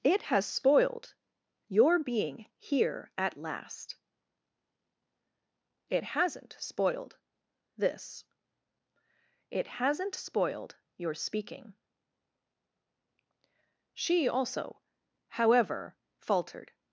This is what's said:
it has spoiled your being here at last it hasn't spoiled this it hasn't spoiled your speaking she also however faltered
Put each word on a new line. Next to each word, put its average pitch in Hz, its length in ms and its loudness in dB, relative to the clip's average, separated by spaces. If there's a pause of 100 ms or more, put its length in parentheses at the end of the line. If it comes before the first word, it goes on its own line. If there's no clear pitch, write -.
it 359 200 2
has 202 220 2
spoiled - 680 2 (540)
your 269 320 6
being 208 480 -2 (100)
here - 600 0
at - 200 -2
last - 600 -10 (1900)
it 180 140 0
hasn't - 560 -4
spoiled - 580 -2 (600)
this - 480 -4 (1300)
it 190 160 -2
hasn't 302 480 -2
spoiled 113 640 -2 (200)
your 170 180 -4
speaking - 600 -8 (2250)
she 330 360 2
also - 520 -2 (480)
however 220 680 2 (220)
faltered - 540 -2 (200)